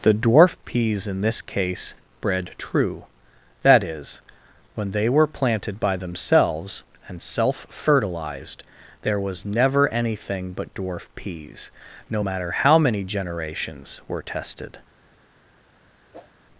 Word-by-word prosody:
The 110 - +7
dwarf 130 - +7
peas 110 -4 0
in 95 -2 -4
this 110 +2 +4
case 90 -2 -1 0.3
bred 95 -1 -1
true, - - -1 0.6
that - - +8
is, 80 -3 -6 0.5
when 100 -2 -5
they 105 +2 +1
were 155 +4 +5
planted 110 -8 -2
by 100 -3 +1
themselves 90 -1 +2 0.3
and - - -11
self - - +2
fertilized 85 - -1 0.4
there 105 -1 0
was 95 -1 -1
never 135 +7 +3
anything 100 -5 -3
but - - -8
dwarf 95 -2 -7
peas, 80 -3 -7 0.4
no 110 -2 -1
matter 95 -3 -3
how 155 +4 +8
many 115 -10 +2
generations 85 -7 -5
were - - -5
tested. - - -5
100 Hz, 120 wpm, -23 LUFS, 90-115 Hz, 0.6 s, that